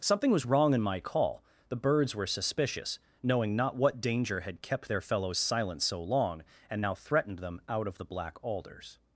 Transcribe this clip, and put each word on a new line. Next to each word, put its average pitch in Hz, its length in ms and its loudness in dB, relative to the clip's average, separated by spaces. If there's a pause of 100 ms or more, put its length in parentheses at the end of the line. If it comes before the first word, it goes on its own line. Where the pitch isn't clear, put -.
Something 208 280 4
was 139 160 4
wrong 139 280 6
in 120 80 4
my 95 200 0
call; 95 420 -2 (240)
the - 80 -4
birds 135 400 2
were 101 100 -2
suspicious, - 760 -4 (220)
knowing 120 340 2
not 123 200 0
what 127 240 4
danger 117 400 0
had 90 220 -8
kept - 260 -4
their 101 140 0
fellows 95 360 0
silent 101 440 0
so 90 200 -2
long, 90 420 0 (260)
and 107 120 -2
now 101 160 0
threatened 107 440 -2
them 87 280 -8
out 110 200 -2
of 92 100 -6
the 87 80 -10
black 85 400 -6
alders. 95 540 -8 (160)